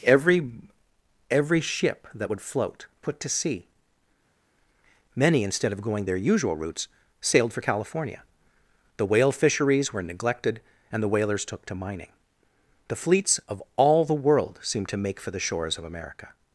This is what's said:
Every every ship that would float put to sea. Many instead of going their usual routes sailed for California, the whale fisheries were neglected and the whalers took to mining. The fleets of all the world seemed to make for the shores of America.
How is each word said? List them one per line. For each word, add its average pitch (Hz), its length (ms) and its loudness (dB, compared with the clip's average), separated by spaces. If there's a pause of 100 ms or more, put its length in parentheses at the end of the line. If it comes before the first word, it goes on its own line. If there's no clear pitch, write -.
Every 143 460 4 (800)
every 147 320 2
ship - 540 -4
that 104 160 -6
would 101 120 -4
float - 460 -4 (160)
put 143 180 -6
to 143 80 -8
sea. - 380 -4 (1500)
Many 139 280 4
instead 101 280 -2
of 101 100 -6
going 104 260 -2
their 92 120 0
usual 120 400 0
routes 78 300 -8 (340)
sailed 120 320 2
for 120 80 -6
California, 113 640 -4 (760)
the 107 80 0
whale 117 280 4
fisheries 139 600 4
were 104 80 -4
neglected 113 600 -4 (300)
and 110 120 -2
the 104 60 0
whalers 104 360 0
took - 220 -12
to 98 80 -8
mining. 92 320 -10 (800)
The 117 80 -6
fleets 190 520 0
of 101 140 -8 (160)
all 151 280 4
the 151 100 0
world 143 480 2
seemed 98 260 -4
to 104 80 -4
make 98 240 -4
for - 100 -8
the 90 80 -8
shores 80 380 -4
of 82 80 -14
America. 82 440 -12 (260)